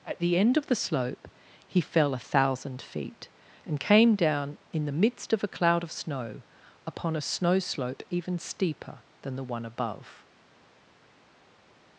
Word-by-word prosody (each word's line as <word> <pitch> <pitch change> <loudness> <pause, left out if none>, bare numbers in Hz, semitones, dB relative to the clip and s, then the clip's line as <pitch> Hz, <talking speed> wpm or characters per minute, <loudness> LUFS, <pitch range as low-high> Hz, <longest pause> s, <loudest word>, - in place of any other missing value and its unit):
At - - -7
the 175 0 +2
end 220 +10 +5
of 300 - +2
the 250 - +2
slope 135 - -2 0.4
he 180 - +2
fell 150 -3 +2
a 125 - -6
thousand 135 -1 +1
feet, - - -9 0.4
and 150 -2 -3
came 220 +4 +8
down 150 -5 0
in 155 -2 -2
the 145 - -3
midst 225 +7 +1
of 210 - +1
a 205 - -2
cloud 170 0 +3
of 165 - -9
snow 130 -8 -6 0.5
upon 160 -2 -3
a - - -3
snow 180 +6 +2
slope 135 -8 -4
even 175 0 -2
steeper 170 -2 -5 0.2
than 135 -2 -6
the 135 - -6
one 120 -2 -6
above. 115 -1 -7
155 Hz, 160 wpm, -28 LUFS, 135-180 Hz, 0.5 s, came